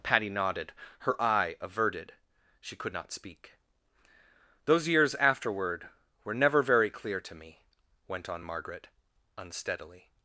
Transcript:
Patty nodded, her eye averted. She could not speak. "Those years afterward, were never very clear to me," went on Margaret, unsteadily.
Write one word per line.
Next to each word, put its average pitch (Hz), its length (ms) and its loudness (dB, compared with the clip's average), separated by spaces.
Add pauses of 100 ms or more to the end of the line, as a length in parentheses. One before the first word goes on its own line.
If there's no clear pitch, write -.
Patty 110 260 2
nodded, 95 440 -2 (260)
her - 220 -2
eye 104 400 2
averted. 95 520 -4 (460)
She - 160 -14
could 92 200 -8
not 85 180 -8
speak. - 460 -16 (1080)
"Those 160 220 4
years 156 280 4
afterward, 98 760 0 (340)
were 104 100 -6
never 143 280 6
very 120 280 4
clear 98 340 -6
to - 140 -16
me," 80 300 -20 (420)
went 92 200 -6
on 85 160 -8
Margaret, 82 460 -10 (500)
unsteadily. 90 720 -10 (160)